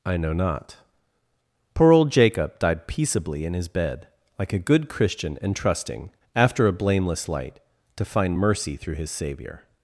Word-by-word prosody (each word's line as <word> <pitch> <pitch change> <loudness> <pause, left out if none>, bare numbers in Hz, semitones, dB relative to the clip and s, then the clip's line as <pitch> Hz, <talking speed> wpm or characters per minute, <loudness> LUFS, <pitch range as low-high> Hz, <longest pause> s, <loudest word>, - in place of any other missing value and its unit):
I 90 -1 -1
know 80 -2 -2
not. 85 -4 -3 1.0
Poor 160 0 +8
old 160 -3 +7
Jacob 120 -5 +3
died 85 0 -1
peaceably 80 - -2
in 85 - -5
his 90 -1 -4
bed, 85 -1 -4 0.3
like 95 0 -6
a 100 - 0
good 150 - +2
Christian 75 -2 -2
and 100 0 -3
trusting, - - -3 0.2
after 120 -1 +4
a 100 - +2
blameless 95 -3 -1
light, 70 -6 -7 0.4
to - - -4
find 90 -1 -1
mercy 100 -7 0
through 80 0 -9
his 80 -1 -7
Savior. 70 -2 -8
90 Hz, 165 wpm, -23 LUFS, 80-105 Hz, 1.0 s, Poor